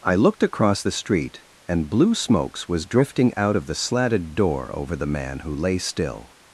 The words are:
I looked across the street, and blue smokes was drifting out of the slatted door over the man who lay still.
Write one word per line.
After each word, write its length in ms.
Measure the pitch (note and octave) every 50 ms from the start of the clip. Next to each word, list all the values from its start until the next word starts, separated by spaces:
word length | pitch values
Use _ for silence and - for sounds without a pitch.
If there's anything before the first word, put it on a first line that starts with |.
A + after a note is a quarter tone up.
| -
I 120 | F#2 F#2
looked 260 | F#2 B2 G3 G#3+ -
across 420 | A3+ - - - A#2 G2+ G2+ -
the 120 | - G2+
street, 500 | - - - - G#2+ E2+ C#2 B1 - - - - - - _
and 220 | - F2 E2+ D2+ D2
blue 240 | - A2+ E3 A3+ A3+
smokes 560 | - - - A2+ E2+ C2+ - - - - -
was 160 | F2 E2 D#2
drifting 480 | - - A#2+ C#3+ - - - B2+ A#2+ -
out 220 | - G#2 G#2 G#2+
of 120 | C#3 C#3
the 80 | - D2+
slatted 600 | - - - A#2+ B2 B2+ B2 A2+ G2 E2+ D#2+ D#2
door 420 | G2 G#2 F2 D2 C2+ B1+ - -
over 200 | D2 D2 C2+ E2
the 100 | C#2 D2
man 320 | C#2+ D2 C#2+ C2+ C2 C2+ C2+
who 160 | - D#2 D2
lay 240 | C#2+ E2 F#2 F#2 F#2
still. 560 | - - - - F2 C#2 A1+ G#1+ A1 - - _ _ _